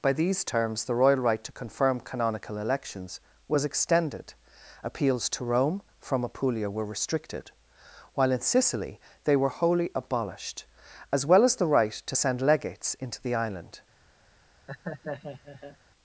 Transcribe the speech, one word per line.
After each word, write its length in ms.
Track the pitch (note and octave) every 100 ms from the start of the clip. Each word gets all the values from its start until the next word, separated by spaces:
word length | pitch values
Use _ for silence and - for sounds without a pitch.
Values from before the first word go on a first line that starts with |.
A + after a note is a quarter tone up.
By 120 | C#3
these 300 | C3+ F3 F#3+
terms, 420 | - A#2 A2+ A2
the 100 | -
royal 240 | A#2+ C3 C#3
right 240 | B2 A2
to 80 | -
confirm 480 | - B2 - C3+ B2+
canonical 580 | - B2 A#2 G#2+ - G#2
elections, 640 | A2 C#3 - G2+ F#2 - _ _ -
was 160 | D3
extended; 720 | C#3 - - E3+ D#3+ A2+ - - _ - - -
appeals 480 | - - C#3 B2 -
to 160 | -
Rome, 380 | A#2+ A#2+ C#3 G3 - _
from 260 | - B2+
Apulia 460 | B2 - C3+ A#2 G2+
were 140 | G#2
restricted; 680 | G#2 G#2 - D#3 - D#2 - _ _ _ - - -
while 160 | - C3
in 100 | B2+
Sicily, 580 | - B3 B3+ A2+ D#2 - - -
they 100 | -
were 180 | C#3+ C3+
wholly 380 | - E3+ F3 E3+
abolished, 720 | C3 - A#2+ G#2 G2 - - - _ - - -
as 120 | C#3 C#3
well 160 | F#3
as 140 | B3 -
the 100 | E3
right 260 | C#3 G#2+
to 220 | - -
send 280 | C3 C#3 B2
legates 540 | C3+ D3+ G#2+ F2+ - -
into 220 | B2+ -
the 120 | B2
island. 460 | A#2+ A2+ F#2 F#2 - _ _ _ _ _ _ _ _ - C3+ - D3+ D3+ C#3 D3 C#3+ - C3+ C#3+ D3 _ _